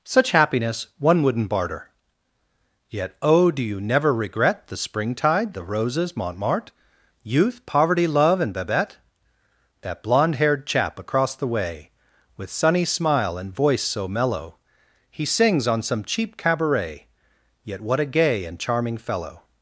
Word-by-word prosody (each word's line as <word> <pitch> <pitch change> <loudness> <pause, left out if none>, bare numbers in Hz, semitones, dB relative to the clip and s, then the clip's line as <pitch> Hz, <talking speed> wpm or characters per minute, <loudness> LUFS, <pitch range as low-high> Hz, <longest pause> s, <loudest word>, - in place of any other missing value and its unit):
Such 260 -1 +3
happiness 125 -8 +2
one 165 +3 +4
wouldn't 115 -7 +1
barter; 95 -5 -4 1.0
Yet, 95 -2 -7
oh, 170 +4 +6
do 135 - -5
you 105 -4 -4
never 140 +9 +2
regret 110 -5 0
The - - -10
Springtide, 150 - -1
the - - -9
roses, 120 - -3
Montmartre, 90 +3 -3 0.5
Youth, 195 - 0
poverty, 170 +4 +3
love 155 +4 +4
and 115 - -1
Babette? 95 -2 -2 0.8
That - - -8
blond 140 +8 +3
haired 145 0 +1
chap - - -1
across 135 0 -1
the 135 0 -4
way 85 - -5 0.5
With 95 -1 -11
sunny 170 - +2
smile 150 - 0
and 95 +1 -9
voice 140 +2 +2
so 100 -4 -2
mellow, 110 -6 -3 0.6
He 155 - -6
sings 175 - +3
on 115 -1 +1
some 115 -2 -3
cheap 225 -1 -3
cabaret, 155 - -1 0.6
Yet 100 -1 -9
what 125 +6 -1
a 150 - +1
gay 140 - +1
and 85 +1 -12
charming 120 -1 -2
fellow! 115 - -8
130 Hz, 145 wpm, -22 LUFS, 105-160 Hz, 1.0 s, oh